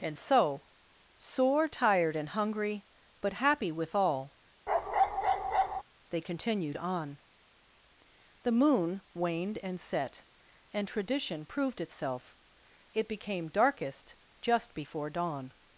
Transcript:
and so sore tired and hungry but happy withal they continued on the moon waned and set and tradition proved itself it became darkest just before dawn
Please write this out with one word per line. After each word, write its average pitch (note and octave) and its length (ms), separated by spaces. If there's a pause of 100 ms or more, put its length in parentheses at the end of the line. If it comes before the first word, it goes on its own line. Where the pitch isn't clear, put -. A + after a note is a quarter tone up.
and D#3 140
so D#3 460 (560)
sore C#4 500
tired F3+ 480
and D3+ 140
hungry G#3 560 (340)
but G3 220
happy C4+ 300
withal D#3+ 640 (1700)
they E3+ 100
continued E3+ 580
on D#3+ 440 (1200)
the B3 100
moon A3+ 500 (120)
waned F3 460
and F#3 200
set - 440 (500)
and G3+ 140
tradition G3+ 580
proved C4+ 360
itself C3 540 (600)
it A3 120
became G3 400
darkest G3 680 (260)
just A#3 320
before D3+ 380
dawn D3 420 (240)